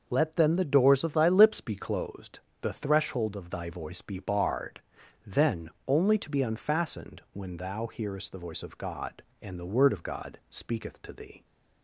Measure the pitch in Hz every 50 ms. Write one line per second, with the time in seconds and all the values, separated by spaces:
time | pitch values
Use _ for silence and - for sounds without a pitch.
0 | _ _ 123 127 160 - _ - 156 151 165 175 180 143 131 139 123 139 143 131
1 | - 160 - 156 156 175 185 185 214 214 214 - - - 104 - - - 107 92
2 | 82 - - - - - - - _ _ _ _ - 107 - - - 135 151 156
3 | 151 - - 127 110 107 98 101 87 87 92 87 87 85 85 90 80 78 92 -
4 | - - 98 90 - - 101 104 95 80 67 - - - _ - _ _ _ -
5 | - - _ _ _ 104 95 135 156 147 101 82 82 - - _ _ - 135 160
6 | 185 208 214 214 - - 143 139 131 113 110 - - - 151 165 170 - - -
7 | - - - - - _ _ 101 95 92 90 85 92 92 98 107 117 113 - -
8 | 107 101 98 95 - - - 92 87 85 80 - - 82 - _ 98 92 82 76
9 | 67 67 - - - _ _ _ - 101 92 87 87 87 101 120 139 135 107 82
10 | - 80 71 - - 71 - - _ _ - - - - 117 110 - 78 - -
11 | - - 71 - - - - - _ _ _ _ _ _ _ _